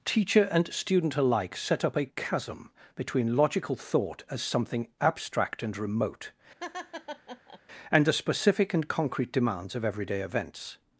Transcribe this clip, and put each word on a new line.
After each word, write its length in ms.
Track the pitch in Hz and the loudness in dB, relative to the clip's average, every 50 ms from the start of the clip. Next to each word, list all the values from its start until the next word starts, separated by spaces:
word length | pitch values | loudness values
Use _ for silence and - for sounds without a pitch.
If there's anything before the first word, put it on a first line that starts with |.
| _ | _
Teacher 400 | - - 220 196 - - 214 202 | 2 2 2 2 6 6 6 6
and 280 | - 170 170 170 - - | 6 4 2 2 2 -2
student 420 | - - - 190 180 160 156 - | -6 0 2 2 4 4 2 2
alike 400 | 147 139 127 120 107 95 90 - | 2 4 4 4 2 0 -2 -6
set 300 | - - - 170 - - | -10 0 0 0 2 2
up 100 | 139 - | 0 0
a 120 | 147 143 | 0 -4
chasm 680 | - _ - - - 185 139 - - - - - - _ _ - - _ | -2 _ -8 -4 -2 -4 -4 -4 -6 -10 -12 -12 -18 _ _ -20 -16 _
between 400 | - 127 - - 135 117 113 120 | -8 -8 0 0 2 2 4 4
logical 400 | 131 151 147 - - - - 135 | 4 4 4 2 -2 -2 -2 -6
thought 480 | - - - - 143 104 85 80 - - - | -6 -4 0 0 2 2 0 -6 -12 -10 -10
as 100 | 139 120 | -8 -6
something 480 | - - - 123 113 - - 117 117 - _ _ | -6 -2 0 0 0 0 -2 -4 -6 -6 _ _
abstract 640 | 147 156 - - - - - - 98 - - - | 2 2 2 0 -12 -4 0 0 0 0 -2 -6
and 140 | - 110 98 | -6 -6 -4
remote, 540 | 98 107 101 104 113 117 92 - _ - - _ _ _ - - _ 349 - - 359 - - - 302 - - 285 - _ - 247 - _ _ - - _ - - - - - | -4 -4 -2 0 0 0 -2 -4 _ -16 -18 _ _ _ -20 -14 _ -12 -10 -10 -12 -14 -12 -14 -14 -12 -12 -14 -14 _ -16 -16 -16 _ _ -20 -20 _ -20 -20 -20 -4 2
and 140 | - 156 147 | 4 4 4
the 80 | 156 143 | 4 2
specific 600 | - - - 143 - - 208 190 - 196 - - | 0 0 -2 -2 4 4 4 4 4 0 2 2
and 140 | 165 151 | -2 0
concrete 460 | - - - 156 135 - - 127 - - | 0 -2 -2 -2 -2 -2 -2 -4 0 0
demands 420 | 131 120 117 98 87 92 98 - | 2 2 2 0 -2 -6 -6 -6
of 80 | 123 110 | -2 -2
everyday 380 | 107 98 104 101 90 101 98 | -2 -2 -2 -4 -4 -2 -4
events. 560 | 95 95 95 117 92 73 - - - - - _ _ _ _ | -4 -2 -2 -4 -4 -4 -10 -14 -14 -14 -16 _ _ _ _